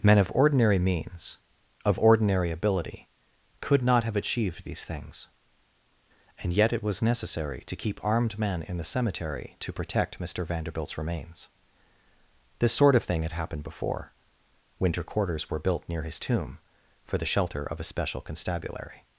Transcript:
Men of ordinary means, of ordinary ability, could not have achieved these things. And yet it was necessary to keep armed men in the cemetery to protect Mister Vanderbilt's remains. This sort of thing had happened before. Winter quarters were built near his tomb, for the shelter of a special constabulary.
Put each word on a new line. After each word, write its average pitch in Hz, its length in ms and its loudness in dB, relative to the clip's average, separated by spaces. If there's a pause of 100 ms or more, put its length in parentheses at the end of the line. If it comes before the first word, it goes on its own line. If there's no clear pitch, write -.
Men 104 140 8
of 98 160 4
ordinary 123 460 4
means, 90 580 -2 (480)
of 101 140 2
ordinary 104 500 4
ability, 90 580 -2 (520)
could 139 240 2
not 123 200 4
have 113 120 -4
achieved 101 480 -2
these - 200 -6
things. - 440 -8 (1120)
And 90 100 -2
yet 104 220 4
it 117 80 -4
was 104 220 0
necessary 80 640 0
to - 80 -6
keep - 280 -6
armed 110 360 0
men 95 240 -2
in 90 140 -6
the 85 60 -4
cemetery 85 760 -2
to - 120 -6
protect - 480 -2
Mister 90 240 -4
Vanderbilt's 80 540 -4
remains. 80 520 -6 (1080)
This 120 160 4
sort 143 220 8
of 123 80 4
thing 82 180 0
had 80 120 -4
happened 80 280 -4
before. - 520 -6 (640)
Winter 87 240 0
quarters 87 480 -2
were 78 80 -2
built 87 280 0
near 82 140 -4
his 76 160 -4
tomb, 82 400 -2 (480)
for 92 140 -2
the - 80 -2
shelter 87 360 0
of 80 160 -6
a 82 60 -4
special - 380 -4
constabulary. - 840 -6 (140)